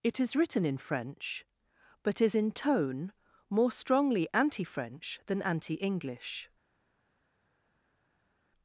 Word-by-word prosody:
It 230 +3 +1
is 255 -1 +3
written 285 - +3
in 135 -3 -1
French, 145 - -5 0.6
but 210 +1 0
is 225 -1 +5
in 220 0 +2
tone 180 - +1 0.4
more 230 +5 +4
strongly 260 -7 +3
anti 260 -7 +3
French 140 -2 -6
than 195 -1 -1
anti 170 -3 -1
English. 170 -9 -4
195 Hz, 110 wpm, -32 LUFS, 155-245 Hz, 0.6 s, is